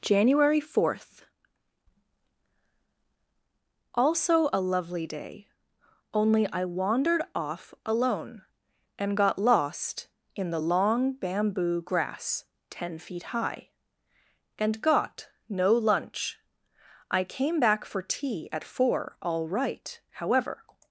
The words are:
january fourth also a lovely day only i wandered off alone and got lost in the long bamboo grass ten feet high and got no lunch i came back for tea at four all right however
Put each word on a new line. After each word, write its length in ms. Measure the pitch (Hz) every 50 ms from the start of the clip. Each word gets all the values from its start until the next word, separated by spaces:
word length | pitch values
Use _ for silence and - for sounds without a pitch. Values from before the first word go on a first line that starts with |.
january 580 | - - 202 196 214 247 277 294 294 294 302 302
fourth 640 | 294 - - 220 170 151 101 208 - _ _ - - _ _ _ _ _ _ _ _ _ _ _ _ _ _ _ _ _ _ _ _ _ _ _ _ _ _ _ _ _ _ _ _ _ _ _ _ _ _ _ _ _ _ _ _ _ _ _ _ _ _ _ _ _ -
also 560 | 247 254 302 339 - - - 330 330 320 -
a 80 | - 196
lovely 460 | 185 185 185 180 170 170 175 170 165
day 440 | 160 156 151 - 87 76 202 208 _ _ _ _ _ _ _ _ _ _ _ _ _ -
only 340 | 214 214 220 220 220 214 - -
i 100 | 175 185
wandered 580 | 180 175 175 185 196 226 262 277 339 339 330 - - _
off 380 | 175 156 143 160 - - - - _ _
alone 580 | 220 226 233 247 254 220 170 139 - - 202 _ _ _ _ _ _ _ _ _ _ _
and 200 | - 202 202 202
got 200 | 196 202 196 -
lost 680 | - 202 240 240 175 147 147 - - - - - - - _ _ _ _ _ _
in 140 | - 190 170
the 80 | 165 160
long 560 | 156 165 175 185 196 208 226 247 254 269 262
bamboo 680 | 269 - 180 185 202 214 214 208 208 175 170 175 170
grass 640 | 165 - 190 170 147 - - - - - - - - _ _ _ _ _
ten 300 | - - 175 175 165 160
feet 320 | - - 175 175 - - -
high 360 | 233 202 139 - - - _ _ _ _ _ _ _ _ _ _ _ _ _ _ _ _ _ _
and 240 | - 214 214 214 220
got 500 | - 311 302 202 120 - _ - - - _ _ _ _
no 260 | 208 180 185 196 220
lunch 640 | 233 214 214 202 165 123 - - - - - - _ _ _ _ _ _ _ _ _ _ - - - _ _
i 140 | - 185 185
came 360 | 185 - - 262 302 339 320
back 280 | 254 220 208 214 -
for 160 | - - 196
tea 480 | 180 - - - - 277 226 160 151 151
at 120 | - 156 -
four 520 | - - - 254 262 185 135 95 - - _
all 260 | - 175 165 165 160 160
right 500 | 175 226 277 214 - - _ - - - _ _
however 520 | _ - 170 180 240 262 220 - - - - _ _ _ _ _